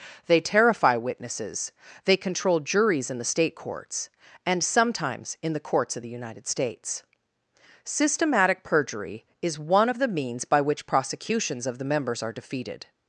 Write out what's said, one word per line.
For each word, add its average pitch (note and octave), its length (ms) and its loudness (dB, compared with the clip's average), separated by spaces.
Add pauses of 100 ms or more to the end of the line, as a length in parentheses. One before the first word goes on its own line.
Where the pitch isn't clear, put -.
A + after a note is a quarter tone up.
(260)
They E3+ 140 6
terrify G#3 560 4
witnesses; A2+ 720 -6 (340)
they F#3+ 120 6
control F#3 420 0
juries F3 500 2
in B2+ 80 -4
the A#2+ 60 -6
State - 320 0
courts, - 540 -10 (360)
and F3+ 180 0
sometimes F3+ 800 0
in D#3+ 120 -4
the D3+ 60 -4
courts - 360 -2
of A#2+ 80 -10
the A#2+ 60 -12
United A#2 380 -12
States. - 560 -6 (800)
Systematic C4+ 800 2
perjury A2 600 -2 (160)
is E3 160 -4
one F#3 320 4
of B3 100 -4
the C4 100 0
means C3 360 -4
by D3 160 4
which C#3+ 260 0
prosecutions C3+ 800 -2
of B2 120 -4
the C3+ 60 -8
members C3+ 380 -2
are A2+ 100 -6
defeated. A#2 540 -10 (240)